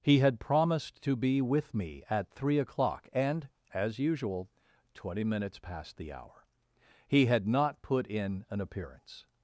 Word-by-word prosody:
He 145 -1 +7
had 135 -4 +5
promised 155 0 +1
to 140 -2 +2
be 130 +3 +2
with 145 +4 0
me 80 - -5
at 105 -4 -1
three 145 +2 +1
o'clock, 135 - -1
and, 140 +3 0 0.2
as 105 +5 -2
usual, 115 - -1 0.4
twenty 110 - -5
minutes 105 -2 -2
past 90 -4 -12
the - - -10
hour - - -15 0.7
he 140 -2 +7
had 115 -4 +3
not 140 +5 +2
put 130 -2 0
in 100 0 -4
an 100 - -3
appearance. 95 - -11
125 Hz, 160 wpm, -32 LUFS, 100-140 Hz, 0.7 s, He